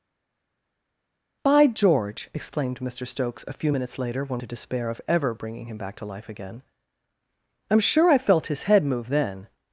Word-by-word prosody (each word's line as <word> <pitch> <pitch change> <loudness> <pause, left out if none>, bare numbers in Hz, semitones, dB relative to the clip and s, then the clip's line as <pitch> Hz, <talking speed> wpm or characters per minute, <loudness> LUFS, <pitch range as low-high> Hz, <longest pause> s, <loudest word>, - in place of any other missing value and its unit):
"By 290 +1 +7
George!" 165 - +1
exclaimed 135 -4 -4
Mister 125 0 -6
Stokes, 125 -1 -5
a - - -7
few 150 +2 -1
minutes 130 -3 -2
later 130 +2 -3
when 125 -3 -5
to 120 - -9
despair 120 0 -5
of 115 - -7
ever 145 -9 +1
bringing 115 +1 -10
him 110 -2 -10
back 100 -1 -8
to 105 - -10
life 105 +2 -11
again. 105 +3 -11 1.1
"I'm 215 +1 +5
sure 315 +11 +5
I 285 - +7
felt 195 -10 +3
his 150 -4 -4
head 205 -6 +5
move 125 -3 -3
then!" 110 -9 -2
125 Hz, 175 wpm, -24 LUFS, 115-160 Hz, 1.1 s, By